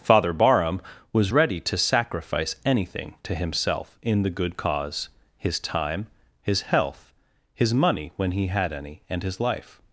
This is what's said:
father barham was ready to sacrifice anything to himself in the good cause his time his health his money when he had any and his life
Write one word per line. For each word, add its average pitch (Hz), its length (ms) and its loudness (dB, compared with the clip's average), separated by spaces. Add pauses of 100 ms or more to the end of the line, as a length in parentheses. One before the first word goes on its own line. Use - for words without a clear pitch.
father 92 320 4
barham 92 480 2 (320)
was 104 200 2
ready 160 300 2
to - 160 -4
sacrifice 82 800 -2 (100)
anything 104 500 -2 (100)
to 95 100 -4
himself 82 680 -4
in 104 200 2
the 98 80 2
good 87 260 -4
cause 73 520 -4 (280)
his - 220 -2
time 82 480 -4 (360)
his 101 200 0
health - 500 -2 (420)
his 117 200 2
money 113 420 0
when 92 160 0
he 95 140 0
had 90 260 -2
any 73 360 -10
and 90 140 -4
his 92 180 -6
life 113 400 -6 (120)